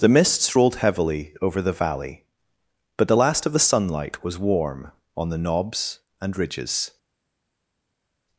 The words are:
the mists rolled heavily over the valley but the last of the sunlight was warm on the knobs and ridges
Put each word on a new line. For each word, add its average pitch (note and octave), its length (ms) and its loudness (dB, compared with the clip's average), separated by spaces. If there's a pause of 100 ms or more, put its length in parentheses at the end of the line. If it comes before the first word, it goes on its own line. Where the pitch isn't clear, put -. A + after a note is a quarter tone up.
the A2 80 6
mists - 480 4
rolled B2 220 4
heavily D#2+ 640 -2
over F#2+ 200 -2
the F#2 120 0
valley C#2+ 500 -6 (720)
but - 120 2
the A2+ 80 6
last C3 320 2
of D3+ 80 0
the D3+ 140 2
sunlight F2 540 -2
was F2 160 -6
warm D2+ 540 -2 (240)
on E2 140 -2
the E2 80 -2
knobs F2 640 -4 (200)
and F#2+ 180 -6
ridges C#2+ 540 -6 (1500)